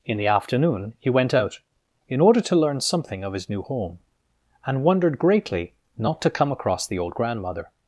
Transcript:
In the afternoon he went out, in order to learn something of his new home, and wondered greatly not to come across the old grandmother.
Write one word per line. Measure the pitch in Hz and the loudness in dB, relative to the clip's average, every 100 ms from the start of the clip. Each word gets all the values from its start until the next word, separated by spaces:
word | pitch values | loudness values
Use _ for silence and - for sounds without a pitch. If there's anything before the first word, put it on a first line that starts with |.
In | - 107 | -4 -2
the | 104 | 2
afternoon | 104 - 127 165 101 104 - | 0 2 0 2 0 -6 -4
he | 131 | 0
went | 127 127 | 2 2
out, | 135 101 - _ _ _ _ _ | 0 0 -8 _ _ _ _ _
in | 131 | 4
order | 185 240 | 4 4
to | - | 2
learn | 175 151 139 | 2 2 -2
something | - 175 - 95 | -2 -2 -4 -8
of | 98 | -6
his | 95 92 | -6 -4
new | 101 | -6
home, | - 135 90 87 _ _ _ _ _ _ | -4 -6 -6 -10 _ _ _ _ _ _
and | - 135 | -4 0
wondered | 151 185 175 135 | 2 4 2 2
greatly | 170 208 - 90 85 _ _ - | 2 2 0 -4 -4 _ _ -4
not | 110 160 | -2 0
to | 165 | -2
come | - 143 | 0 -2
across | 135 104 92 - | 0 -2 -2 -2
the | 92 | -4
old | 87 | -4
grandmother. | - 117 117 90 87 - _ | -2 -4 -4 -6 -8 -12 _